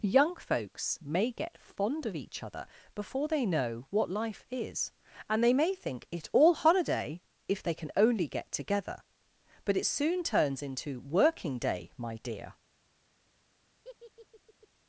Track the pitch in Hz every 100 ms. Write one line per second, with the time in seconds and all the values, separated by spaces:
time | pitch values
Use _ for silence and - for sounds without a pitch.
0 | 196 240 311 359 - 127 104 - - -
1 | 143 165 240 - - - - - 208 311
2 | 254 180 113 - 110 78 69 - - -
3 | 202 269 294 302 226 160 123 117 131 202
4 | 151 196 226 - - 254 165 - - _
5 | _ - - 220 240 254 339 381 - 233
6 | - 175 - 262 320 330 311 370 254 120
7 | 104 165 _ _ - 196 - 160 - -
8 | 233 220 160 - - - - 202 - -
9 | _ _ _ _ _ - - 190 - -
10 | 294 359 330 202 147 135 139 131 - 127
11 | 139 170 294 - 165 127 127 92 - -
12 | 117 113 123 104 87 - _ _ _ _
13 | _ _ _ _ _ _ _ _ 494 -
14 | 466 - 453 440 _ _ _ _